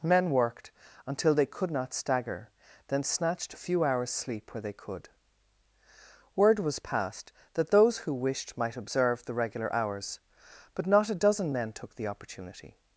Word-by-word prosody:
Men 180 0 +4
worked 120 -3 0 0.3
until 145 +3 +2
they 145 -1 +5
could 185 +7 -4
not 130 -4 -4
stagger, 125 -4 -2 0.4
then 140 +1 -1
snatched 170 +4 -1
a - - -15
few 180 -2 +1
hours' 125 -4 +1
sleep 110 -5 -5
where 115 - -7
they 105 -1 -6
could. - - -11 1.3
Word 215 +2 +7
was 150 -7 -2
passed - - -4 0.2
that 165 -1 -1
those 220 +3 +7
who 155 - -4
wished 135 0 -3
might 115 +1 -2
observe 120 +1 0
the 125 - -6
regular 115 -1 -2
hours, 100 -4 -3 0.5
but - - -4
not 205 +2 +6
a 220 - -1
dozen 200 -4 +3
men 120 -4 -2
took - - -14
the 110 -4 -5
opportunity. 95 -2 -12
135 Hz, 165 wpm, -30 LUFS, 115-175 Hz, 1.3 s, Word